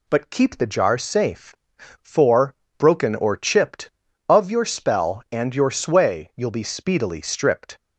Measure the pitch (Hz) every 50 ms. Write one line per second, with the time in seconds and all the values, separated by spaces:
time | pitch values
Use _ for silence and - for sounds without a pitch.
0 | _ _ - 147 - _ - - 254 262 - - 123 107 - 113 95 98 120 123
1 | - - - 208 208 117 80 - - - _ _ _ _ _ _ - - - _
2 | _ _ - 165 147 120 117 120 135 139 _ _ _ _ _ _ 143 156 170 160
3 | - 113 107 - - 107 101 - - - - 208 170 - - - - - _ _
4 | _ _ _ _ _ - 165 208 196 180 226 233 233 - - - _ 135 110 95
5 | 82 82 95 110 _ _ - 117 120 127 123 139 139 135 - - - - 156 185
6 | 170 117 90 80 - _ _ - 120 120 101 117 107 - - - _ 185 185 156
7 | 117 92 85 78 - - - - - 135 - _ - - - _ _ _ _